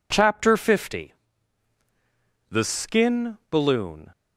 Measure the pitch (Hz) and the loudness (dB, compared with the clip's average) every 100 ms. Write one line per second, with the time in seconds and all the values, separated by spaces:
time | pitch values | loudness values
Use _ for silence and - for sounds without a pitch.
0 | _ - 214 208 226 220 - 202 - 90 | _ 2 2 2 2 2 2 0 -2 -12
1 | 78 _ _ _ _ _ _ _ _ _ | -12 _ _ _ _ _ _ _ _ _
2 | _ _ _ _ _ 110 110 - - 220 | _ _ _ _ _ -2 -2 -6 -2 2
3 | 233 240 240 208 _ 160 143 123 92 78 | 2 0 -6 -10 _ 0 0 0 -4 -12
4 | 82 _ _ | -20 _ _